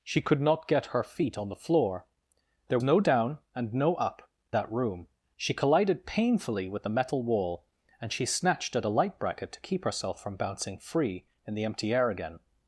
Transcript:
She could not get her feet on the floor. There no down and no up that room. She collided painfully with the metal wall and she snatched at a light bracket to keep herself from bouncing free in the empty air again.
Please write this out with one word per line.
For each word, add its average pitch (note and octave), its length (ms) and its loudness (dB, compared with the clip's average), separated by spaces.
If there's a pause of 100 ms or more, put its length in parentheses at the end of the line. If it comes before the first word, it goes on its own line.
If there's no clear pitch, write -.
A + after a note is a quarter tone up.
She - 180 0
could C#3+ 200 2
not D#3 260 2
get - 300 2
her A#2 60 2
feet - 340 -2
on G#2 120 -6
the G2 60 -8
floor. A2+ 520 2 (640)
There B2+ 140 4
no D3 180 6
down C#3 400 2 (160)
and A#2+ 180 -4
no C#3+ 220 2
up - 340 -4 (200)
that G#2+ 200 0
room. G#2+ 380 -2 (280)
She - 180 -4
collided F3 520 2
painfully F#3 640 0
with G2 140 -6
the G#2+ 80 -2
metal B2+ 320 0
wall G2 420 0 (360)
and A#2 120 -6
she B2+ 140 -2
snatched - 500 -2
at A2 80 0
a G#2+ 60 0
light D3+ 280 0
bracket - 340 -4
to - 80 -20
keep - 240 -4
herself - 380 -4
from G2 140 -8
bouncing G2 420 -6
free A#2+ 480 -4 (200)
in G#2+ 80 -6
the G#2+ 100 -2
empty A2 300 -2
air B2 160 2
again. E2+ 300 -8 (280)